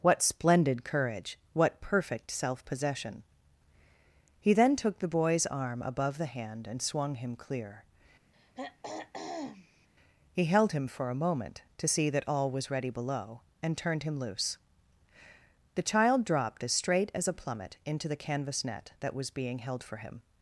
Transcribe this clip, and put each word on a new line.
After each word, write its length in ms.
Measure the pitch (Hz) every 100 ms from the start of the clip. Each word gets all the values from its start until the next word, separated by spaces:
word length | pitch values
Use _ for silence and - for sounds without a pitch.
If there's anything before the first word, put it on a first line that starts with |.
"What 220 | 175 -
splendid 600 | - - 165 175 139 123
courage! 540 | - 151 127 104 - - _
What 260 | 156 165 -
perfect 520 | - 202 - 113 -
self 340 | - 131 127
possession! 560 | - 131 143 135 110 110 - _ _ _ _ _ _ _ _ _ _ _
He 120 | 208
then 240 | 208 247
took 220 | 277 220 -
the 100 | 175
boy's 380 | 165 160 165
arm 380 | - 139 127 120
above 340 | 131 123 139 139
the 80 |
hand 400 | 156 123 110 113
and 160 | 107 123
swung 320 | - 151 143
him 220 | 131 123
clear. 500 | 117 - 135 104 104 _ _ _ _ _ _ _ - 269 _ - 320 - - - 339 262 202 180 _ _ _ _ _ _
He 140 | -
held 280 | 165 202 220
him 160 | 151 131
for 200 | - 123
a 140 | 131
moment 400 | 170 147 92 - - -
to 100 | 156
see 240 | - 147
that 180 | 139 -
all 220 | 147 139
was 220 | 131 -
ready 180 | 135 127
below, 520 | 120 123 135 101 120 _ _
and 160 | 160 156
turned 240 | 170 160
him 160 | 151 147
loose. 400 | 120 95 - - _ _ _ _ _ - - - _ _ _ -
"The 80 |
child 400 | - 214 226 262
dropped 400 | 220 156 113 -
as 80 | 123
straight 400 | - - 180 208
as 140 | - 180
a 60 |
plummet 440 | 170 - 113 92 - -
into 220 | 151 156
the 80 | 147
canvas 480 | - 143 139 135
net 300 | 131 104 - -
that 140 | 139
was 160 | 135 131
being 300 | - 127 123
held 240 | 120 127
for 140 | - 110
him. 260 | 113 113 _ _